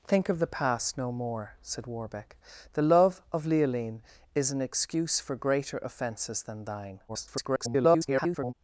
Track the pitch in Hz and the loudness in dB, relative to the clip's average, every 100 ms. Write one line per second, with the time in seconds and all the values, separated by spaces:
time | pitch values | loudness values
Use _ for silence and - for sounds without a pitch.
0 | - 196 185 170 165 - 135 120 - - | 2 0 2 -2 -2 0 0 0 -2 -4
1 | 123 120 120 113 104 - - - 120 117 | -4 -4 -4 -6 -8 -14 -10 -10 -8 -8
2 | 110 104 - - - - - - 151 170 | -8 -10 -12 -20 -20 -20 -6 0 6 8
3 | 190 180 _ 165 156 156 143 123 113 110 | 8 4 _ -4 2 4 4 0 -4 -10
4 | - - - 147 135 139 131 - - 165 | -16 -20 -4 -2 0 -2 -2 -2 -2 -2
5 | 165 - - 127 139 139 139 135 123 - | 0 -2 -2 -2 2 2 0 -8 -8 -4
6 | 123 110 - 107 - 107 107 104 98 95 | -6 -4 -6 -6 -6 -10 -8 -8 -8 -12
7 | - 110 - 131 - 131 120 131 127 165 | -10 -10 -6 -8 -2 -2 0 4 6 6
8 | 165 135 175 175 123 - | 4 0 0 -2 -6 -6